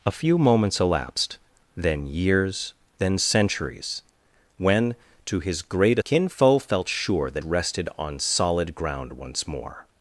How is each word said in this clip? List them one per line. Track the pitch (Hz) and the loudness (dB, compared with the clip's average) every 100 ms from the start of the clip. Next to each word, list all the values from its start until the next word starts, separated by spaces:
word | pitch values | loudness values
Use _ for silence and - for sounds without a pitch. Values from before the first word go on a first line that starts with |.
A | - | -2
few | - 160 170 | 0 0 4
moments | 135 113 104 - | 6 6 4 2
elapsed, | 92 80 64 - - - _ _ _ - | 2 2 -2 -6 -6 -8 _ _ _ -2
then | 85 76 71 | -2 0 -4
years, | 76 92 95 95 95 - _ _ _ | -2 2 2 2 -4 -10 _ _ _
then | 95 95 | -2 0
centuries, | - 110 104 - 73 - - - _ _ _ _ _ - | 2 2 2 0 -6 -8 -12 -12 _ _ _ _ _ -2
when, | 95 104 120 120 _ _ - | 2 2 0 -4 _ _ -4
to | 95 | -4
his | 80 82 | -2 -6
great | - 92 101 117 | -4 2 4 4
Kin | - 160 185 | 2 0 0
Fo | - 131 135 | 4 6 6
felt | - 95 92 | 2 -4 -2
sure | - - 90 67 | -4 0 0 0
that | 76 | -4
rested | 78 87 85 - 82 - | -2 -2 -2 -6 -8 -6
on | 76 73 | -8 -4
solid | - - 90 87 85 78 | -4 0 2 2 -2 -4
ground | 80 69 64 | -6 -6 -8
once | 64 65 67 - | -12 -8 -8 -6
more. | 71 60 - - _ | -8 -10 -16 -20 _